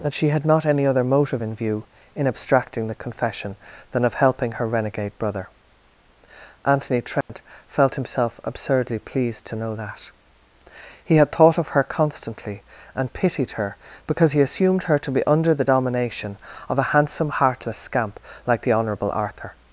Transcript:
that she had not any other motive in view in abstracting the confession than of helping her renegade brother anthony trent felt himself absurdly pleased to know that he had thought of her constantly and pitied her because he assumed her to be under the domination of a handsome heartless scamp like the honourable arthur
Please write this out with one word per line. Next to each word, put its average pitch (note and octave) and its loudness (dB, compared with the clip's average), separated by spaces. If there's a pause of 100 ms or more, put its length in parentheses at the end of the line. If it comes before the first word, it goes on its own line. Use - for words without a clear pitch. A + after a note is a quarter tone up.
that D3 -4
she D3+ 2
had D3 0
not D#3 4
any C#3+ 2
other C3 4
motive C3 2
in A2 -6
view G#2+ -4 (300)
in C#3 0
abstracting A#2+ 0
the A2 -6
confession G#2+ -6 (340)
than B2 0
of A#2+ 0
helping B2+ 2
her A#2 -4
renegade G#2+ -4
brother G2+ -4 (1160)
anthony C#3 2
trent - -6 (260)
felt C3+ 2
himself B2 -4
absurdly B2 -2
pleased A#2+ -4
to - -6
know A2 -6
that G#2 -12 (920)
he D#3+ 4
had D3+ 6
thought D#3+ 6
of D#3+ -2
her C#3 2
constantly - -4 (320)
and C3 -4
pitied - -2
her G2+ -4 (300)
because D3+ 2
he D3 4
assumed F#3 2
her D3+ 2
to - -4
be B2+ 0
under D#3+ 4
the C#3 0
domination B2 0 (300)
of B2+ 0
a C3+ -2
handsome D3+ 2
heartless B2 0
scamp A2 -2 (280)
like A#2 2
the B2+ 2
honourable A2 0
arthur - -6 (200)